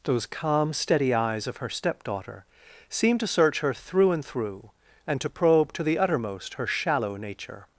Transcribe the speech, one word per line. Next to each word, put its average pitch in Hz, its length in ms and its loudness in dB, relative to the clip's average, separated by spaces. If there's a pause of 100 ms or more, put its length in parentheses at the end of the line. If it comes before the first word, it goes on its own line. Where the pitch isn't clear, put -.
Those 123 220 0
calm, 151 480 0
steady 143 400 2
eyes 113 320 0
of 120 120 -8
her 123 120 -8
stepdaughter 104 760 -6 (440)
seemed 233 300 2
to 226 80 -2
search 156 320 4
her 139 140 0
through 190 380 2
and 156 140 -2
through, 107 460 -6 (340)
and 143 160 -2
to 147 80 -4
probe 160 460 4
to 165 100 -6
the 156 140 2
uttermost 120 560 -2
her 123 120 -4
shallow 113 520 0
nature. 104 480 -12 (120)